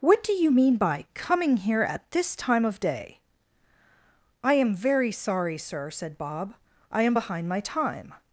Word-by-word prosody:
"What 395 - +6
do 420 - 0
you 340 -5 +3
mean 260 -1 +6
by - - 0
coming 345 -7 +2
here 220 +2 +1
at - - -5
this 350 +1 -1
time 235 -2 +2
of 210 -3 -3
day?" - - -5 1.2
"I 275 +3 +5
am 255 -6 +3
very 260 +4 +1
sorry, 180 -5 -3
sir," 150 -2 -8
said 155 -1 -9
Bob. 160 +8 -7 0.4
"I 220 - +2
am 235 +1 +4
behind 190 -8 -2
my 185 +2 -1
time." 310 +9 -4
225 Hz, 175 wpm, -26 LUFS, 185-270 Hz, 1.2 s, What